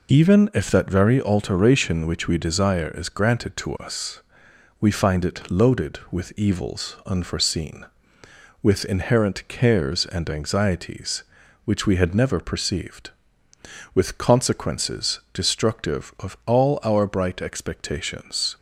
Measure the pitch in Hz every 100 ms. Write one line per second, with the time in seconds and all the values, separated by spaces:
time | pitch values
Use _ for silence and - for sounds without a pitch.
0 | - 135 165 208 208 101 - 95 71 95
1 | 101 131 - 104 - 90 110 135 - 82
2 | 80 82 - 85 85 80 98 90 76 -
3 | 85 - 107 117 95 - - 57 - -
4 | - - _ _ _ _ _ _ 107 -
5 | 101 90 85 - - 90 120 123 73 -
6 | - 87 - - 101 87 58 - - -
7 | - 92 85 87 - 87 78 - - _
8 | _ _ - - - _ 107 95 - 95
9 | - 117 104 - - - 120 107 67 87
10 | - 87 78 76 76 98 104 87 - -
11 | - - - _ _ _ - 101 - 90
12 | 87 98 135 85 - 95 - 90 - -
13 | - _ _ _ _ _ - - - 95
14 | - - - 123 - 110 - 64 - 55
15 | - - _ - 92 - 110 - 85 67
16 | - - 95 - - 123 135 143 110 104
17 | 101 95 92 - 78 - - 82 - 73
18 | - 80 - - - -